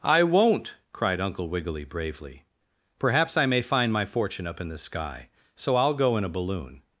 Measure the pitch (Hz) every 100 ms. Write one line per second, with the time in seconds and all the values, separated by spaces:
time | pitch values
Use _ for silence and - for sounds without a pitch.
0 | - 160 175 180 226 151 - - _ -
1 | 104 90 95 - 85 87 85 78 71 85
2 | 80 76 71 67 _ _ _ _ _ _
3 | 131 135 160 160 135 127 - 131 120 107
4 | 98 123 101 - 87 82 87 80 - 85
5 | 78 69 - _ _ - - 123 139 139
6 | 131 113 95 90 90 95 65 69 _ _